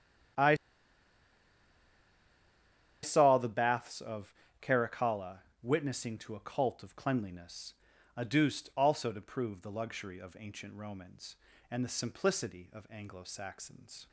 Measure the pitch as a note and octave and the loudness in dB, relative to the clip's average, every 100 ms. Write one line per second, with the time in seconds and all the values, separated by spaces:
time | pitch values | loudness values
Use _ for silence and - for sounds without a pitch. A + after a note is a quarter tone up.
0 | _ _ _ - C#3+ D3+ _ _ _ _ | _ _ _ 4 6 6 _ _ _ _
1 | _ _ _ _ _ _ _ _ _ _ | _ _ _ _ _ _ _ _ _ _
2 | _ _ _ _ _ _ _ _ _ _ | _ _ _ _ _ _ _ _ _ _
3 | - E3 C#3+ C3 A#2+ G#2 A#2+ A#2+ - - | 2 8 10 8 4 2 2 2 -2 -12
4 | - G#2+ F#2+ _ _ _ - B2+ A#2 - | -8 -8 -10 _ _ _ 2 2 2 2
5 | A#2+ G#2 F#2 F#2+ - _ A#2+ B2 C3+ - | 2 2 -4 -12 -20 _ 0 0 0 -4
6 | A#2+ A2 - G#2+ - - B2 - G2 - | -6 -8 -8 -12 -6 0 0 -2 -16 -6
7 | C#3 B2+ G2+ F2+ E2+ - - _ _ _ | 0 0 -2 -10 -14 -14 -16 _ _ _
8 | _ - A2+ C#3 D3 - - - C#3 D3+ | _ -8 0 4 4 0 -8 2 4 4
9 | A#2+ G#2 - - A#2+ F#2+ G#2 G#2 A2+ - | -2 -4 -6 -4 -4 -4 -8 -6 -6 -8
10 | G2+ F2+ F#2+ F2+ G#2+ G#2 G2+ G2+ G#2+ G2 | -10 -12 -14 -12 -12 -12 -14 -12 -10 -10
11 | F2+ G2 - - - - _ B2 B2 - | -14 -16 -18 -18 -20 -20 _ -4 -2 -2
12 | A#2 - F#3+ F#3 G#2+ F2+ F2 A2 - A2 | -6 2 2 2 -6 -8 -16 -18 -14 -12
13 | G2+ F#2 F2+ - G2 - - - A2 - | -12 -12 -12 -10 -10 -10 -16 -16 -18 -18
14 | - | -18